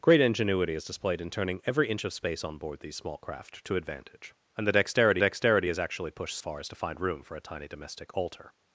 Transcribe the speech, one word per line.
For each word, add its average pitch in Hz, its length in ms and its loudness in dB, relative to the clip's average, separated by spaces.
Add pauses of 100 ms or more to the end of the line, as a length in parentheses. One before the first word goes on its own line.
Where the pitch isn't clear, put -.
Great 165 200 8
ingenuity 98 520 2
is 78 100 -4
displayed 87 380 -4
in 85 80 -6
turning 92 380 -2
every 131 200 0
inch 110 160 -4
of 95 100 -6
space 82 300 -4
on 78 140 -8
board 76 220 -8
these 78 160 -12
small 78 220 -8
craft - 460 -14
to - 120 -2
advantage, - 580 -8 (240)
and 110 80 -4
the 104 60 4
dexterity 101 500 4
dexterity 98 500 4
is 85 100 0
actually 82 340 -6
pushed - 260 -8
far 73 240 -8
as - 80 -12
to - 80 -14
find 80 240 -6
room 87 200 -2
for - 140 -16
a - 60 -10
tiny 73 260 -12
domestic - 500 -12
altar. 87 360 -6 (220)